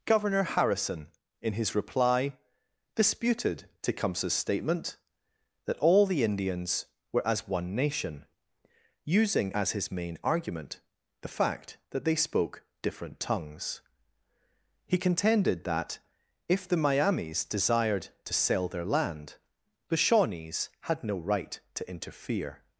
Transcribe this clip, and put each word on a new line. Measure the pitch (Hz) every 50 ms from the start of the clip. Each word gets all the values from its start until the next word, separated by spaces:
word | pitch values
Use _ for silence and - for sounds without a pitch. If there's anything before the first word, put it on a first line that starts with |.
| _
Governor | - 226 214 196 208 196 196 190
Harrison | - - 185 143 117 101 - - - 92 80 76 - _ _ _ _ _ _
in | - 113 95
his | 110 113 - -
reply | 107 - - - 135 123 123 123 127 135 143 139 _ _ _ _ _ _ _ _ _ _ _ _
disputed | - 214 - - - 226 240 233 - - 101 85 - - - _ _
Tecumseh's | - - - - - 98 90 - - 90 -
statement | - - - 101 92 90 143 175 170 - - - _ _ _ _ _ _ _ _ _ _ _ _ _ _
that | - - -
all | 143 165 180 202 202
the | 190 185 147 117
Indians | 104 104 98 98 95 90 90 90 - - - - _ _ _ _ _
were | - 120 -
as | 110 113 104 - -
one | 95 87 87 90 95
nation, | 120 143 147 143 - - 87 76 71 - _ _ _ _ _ _ _ _ _ _ _ _ _ _ _ _
using | 147 170 208 220 202 - 135 101 95
as | - 104 98 -
his | - 104 - -
main | 95 90 87 85 85 - -
argument | 123 156 170 160 110 87 80 76 - - - _ _ _ _ _ _ _ _
the | -
fact | - - - 196 123 85 - - - - _ _ _
that | - 135 139
they | 160 160
spoke | 160 - - - 95 87 - - - _ _ _ _
different | - 92 - - 87 78 71 _
tongues. | - - 117 95 80 76 76 - - - - - _ _ _ _ _ _ _ _ _ _ _ _ _ _ _ _ _ _ _ _ _
He | - 185
contended | 180 - 185 180 - - 214 226 220 180 117 95 82 -
that | 87 82 82 82 - - - _ _ _ _ _ _ _ _ _
if | - 185 190 -
the | - 180
Miamis | 165 151 143 139 139 156 196 190 113 85 80 78 - -
desired | - - 101 - - 117 117 113 110 104 95 - - _ _ _
to | -
sell | - - - - 113 95 92
their | 85 - 87 85
land, | 90 143 156 151 98 80 76 73 73 - _ _ _ _ _ _ _ _ _ _
the | _ 165
Shawnees | 156 - - 233 220 175 117 95 82 80 80 - - - - _ _
had | - - 160 151
no | - 104 101
right | 90 82 92 104 98 80 - - - _ _ _
to | - - -
interfere. | 92 85 - 82 - - - - 117 101 78 71 69 - _ _ _